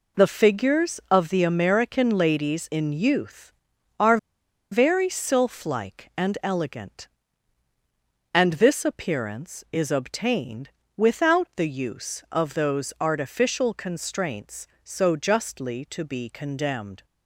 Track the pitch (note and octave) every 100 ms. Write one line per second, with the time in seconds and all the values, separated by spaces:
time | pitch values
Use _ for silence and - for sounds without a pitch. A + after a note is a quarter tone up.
0 | _ - G3 - G#3+ G3+ C4 D4+ E4+ -
1 | _ F#3+ E3 F#3 E3+ E3+ F3 G#3 A#3 -
2 | B3 G3+ E3 D3+ D3 D#3+ - D#3 D3+ D3
3 | A#3+ C4+ G#2 - - _ _ _ _ -
4 | G#3+ A3+ _ _ _ _ _ G3+ C#4 F#4
5 | F#4 - - B3+ B3+ - D#3+ B2+ F#2+ -
6 | - - F3+ B2 F#3+ F#3 D3+ A#2+ G2 -
7 | - _ _ _ _ _ _ _ _ _
8 | _ _ _ E3+ F3+ D#3 A#3+ - D#4 -
9 | - C#3+ G#2+ G#2+ E3+ - - E3 C#3+ C#3+
10 | B2+ - A#3 A3+ A#2+ A2+ C#3 _ _ -
11 | A3 - D#4+ E4+ F4 - D#3+ C3 B2 G2+
12 | - - _ D#3+ D#3 D#3+ D3 C#3 C3 -
13 | D#3+ D#3 C3+ - B3 - B3 G3+ F#3 E3+
14 | - - F3 G#2 - - - _ - -
15 | F#3 D#3 - A3+ - - B2+ A#2+ D3 -
16 | D#3 B2+ A#2 - D3 C#3 D3 B2+ G2+ F#2+
17 | _ _